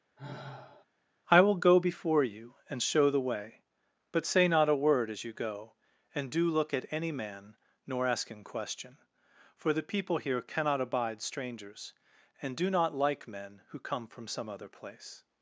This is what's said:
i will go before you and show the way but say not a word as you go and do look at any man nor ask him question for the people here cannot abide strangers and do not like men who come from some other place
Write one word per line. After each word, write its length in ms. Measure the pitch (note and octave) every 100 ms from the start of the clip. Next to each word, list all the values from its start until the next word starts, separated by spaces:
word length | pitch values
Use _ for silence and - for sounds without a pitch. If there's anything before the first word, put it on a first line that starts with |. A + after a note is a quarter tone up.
| _ _ C3+ - C3+ - - - _ _ _ _ -
i 120 | E3+
will 160 | G3+ F#3
go 240 | F3+ F3+
before 440 | F3 - E3+ D#3
you 320 | B2+ G#2 A#2 _ _
and 120 | C3
show 280 | - D#3 C#3+
the 100 | C#3
way 420 | B2+ A2 G#2+ - _ _ _ _ _
but 140 | E3+ -
say 220 | F#3 F3+
not 220 | E3 D3+
a 60 | C#3+
word 340 | D3 C3+ A2
as 140 | G#2
you 100 | A#2
go 400 | A2 A2+ G#2 A2+ _ _ _ _
and 160 | D3 C3+
do 200 | D#3 E3+
look 240 | D#3 D#3
at 120 | C3 -
any 220 | D#3 E3
man 440 | C#3+ G#2+ G2 G2+ - _ _ -
nor 200 | C3 B2+
ask 240 | A#2+ -
him 140 | G#2+
question 540 | G2+ A#2 G#2 - B2+ C3 _ _ _ _ _ _
for 160 | E3
the 100 | D3+
people 360 | D3+ G3+ F#3 D#3+
here 240 | C#3 B2
cannot 400 | - - D3+ C#3
abide 400 | B2 B2 A2+ A2
strangers 720 | - - B2+ A#2 G2+ G#2 - _ _ _ _ _
and 140 | C#3 B2+
do 140 | F#3
not 240 | F#3 E3
like 320 | D3 C#3+ C#3+ -
men 360 | G2+ G2+ G2+ _
who 100 | D3
come 280 | - C3+ A2+
from 200 | - A2+
some 220 | - A2
other 180 | G2 G#2
place 560 | - G2+ A2 - - _ _